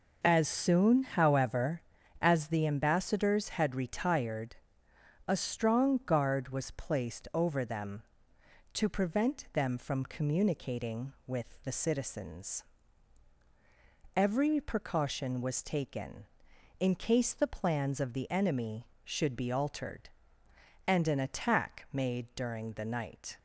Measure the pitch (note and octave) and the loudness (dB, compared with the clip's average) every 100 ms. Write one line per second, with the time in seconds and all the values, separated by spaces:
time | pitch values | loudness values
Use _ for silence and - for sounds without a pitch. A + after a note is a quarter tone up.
0 | _ _ E3+ E3 D3+ - - F3 G#3 B3+ | _ _ 4 4 4 -2 2 6 6 4
1 | C4 - D#3 C#3+ B2+ B2 C3 E3+ - _ | 2 2 4 4 2 0 -2 -4 -12 _
2 | _ - E3+ E3+ D3+ D#3+ D#3 C#3+ D3 F3 | _ 0 2 2 2 0 2 2 2 0
3 | - G3+ G3+ G#3 - - D3+ B2+ B2+ - | 0 0 2 0 -2 0 0 0 -4 -2
4 | F3+ D#3+ A#2 A2 A2+ - _ _ _ _ | 0 0 0 -4 -8 -12 _ _ _ _
5 | - _ - G3 - - A3 A#3 C4+ C4 | -20 _ -2 -2 -2 0 4 4 4 2
6 | - D#3 C#3 C3+ C3 C3 - - - D3 | 2 2 4 0 -2 -6 -6 -10 -2 0
7 | A#2+ - - E3 E3+ C#3 A#2 A2 G2+ G2+ | 0 -6 -6 -2 0 0 -2 -4 -6 -8
8 | - _ _ _ - - - - G#3 - | -14 _ _ _ -20 -20 -12 -2 -2 0
9 | F3+ G#3 A#3+ D4+ - - C3 B2 - C3+ | 0 2 0 -2 -6 -2 -2 -2 -2 -4
10 | B2+ - D3 D#3+ G#3 D#3 - A#2+ A#2 A2+ | -4 -2 0 2 2 0 -4 -4 -4 -6
11 | B2+ - - B2+ - - C3+ - E3 C#3 | -8 -12 -6 -6 -6 -8 -8 -4 -2 -2
12 | - - F2 E2 F#2+ - - _ _ _ | -4 -8 -10 -10 -10 -12 -14 _ _ _
13 | _ - - _ _ _ _ _ - _ | _ -20 -20 _ _ _ _ _ -20 _
14 | - - G3+ A3+ D4 D4+ - G#3 - E3 | -4 2 2 4 2 2 0 -4 0 0
15 | C#3+ - C3 B2+ B2+ B2+ - D3+ C3+ A2 | 0 -2 -2 -2 -2 -4 -4 -4 -4 -8
16 | D#2+ F#2+ G#2 - - - - - F#3+ F3+ | -10 -12 -18 -20 -20 -20 -20 -2 0 0
17 | - A#3+ A#3+ - C#4+ - F3+ D3+ C#3 C#3 | 2 2 2 -2 -2 0 0 0 0 -2
18 | C3 B2+ B2+ F3+ G3+ C3 A2+ A2 - - | -2 -4 -2 0 2 0 -2 -6 -12 -20
19 | - - D3 B2 A#2+ B2+ D3 - A2 - | -10 -2 -2 0 -2 -2 -2 -6 -10 -10
20 | - - _ _ _ - - - - F#3 | -20 -20 _ _ _ -20 -20 -8 0 2
21 | D#3+ C#3 C3+ - - G#3+ - - - C#3 | 4 2 0 -2 2 2 0 -12 -8 -2
22 | C3 A#2+ A#2+ - B2 A2+ A2+ A2 A2 A#2+ | -2 -2 -6 -6 -4 -4 -6 -6 -4 -4
23 | G2 - - - | -6 -12 -16 -16